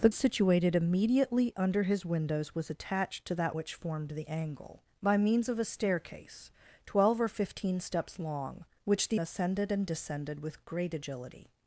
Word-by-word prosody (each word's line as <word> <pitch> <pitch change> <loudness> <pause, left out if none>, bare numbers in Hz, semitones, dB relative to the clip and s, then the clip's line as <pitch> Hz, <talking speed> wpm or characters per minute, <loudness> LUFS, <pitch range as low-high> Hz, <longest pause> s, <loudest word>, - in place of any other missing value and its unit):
The 225 - +9
situated 180 -8 +4
immediately 240 +8 +3
under 190 +2 +2
his 195 -1 0
windows 155 -3 -1
was 165 -1 -4
attached 190 +4 -3
to 180 - -2
that 165 -2 -1
which 160 0 -5
formed 155 -3 -6
the 155 0 -7
angle, 155 -3 -7 0.2
by 200 +1 +5
means 225 +4 +3
of 235 - -1
a 230 - 0
staircase 190 -6 -4 0.4
twelve 215 +4 +4
or 230 - +4
fifteen 195 -3 -3
steps 170 0 -4
long, 155 +1 -6 0.2
which 205 -1 +3
the 220 - +1
ascended 190 +4 -1
and 200 -1 +1
descended 150 -3 -5
with 155 0 -9
great 175 0 -3
agility. 135 -4 -9
180 Hz, 165 wpm, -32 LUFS, 160-205 Hz, 0.4 s, The